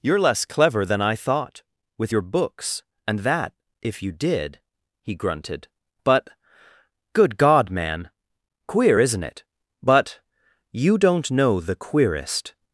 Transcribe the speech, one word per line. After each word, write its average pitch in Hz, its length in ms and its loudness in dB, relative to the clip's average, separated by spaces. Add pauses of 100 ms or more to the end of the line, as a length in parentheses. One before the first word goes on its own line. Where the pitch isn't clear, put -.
"You're 165 180 0
less 147 260 0
clever 120 400 2
than 101 160 -2
I 107 140 0
thought, - 480 -6 (340)
with 110 160 -4
your 110 120 0
books - 600 -6 (260)
and 107 120 -4
that, 139 320 -4 (300)
if 110 200 -8
you 95 100 -6
did," 80 480 -4 (420)
he 107 120 -8
grunted. 78 540 -8 (360)
"But... 131 260 2 (800)
Good 156 260 2
God, 143 320 4
man!" 85 400 -6 (560)
"Queer, 190 340 4
isn't 113 240 0
it? - 220 -14 (380)
But 131 380 2 (500)
you 165 260 0
don't 180 340 2
know 127 300 2
the 87 140 -6
queerest - 800 -2 (180)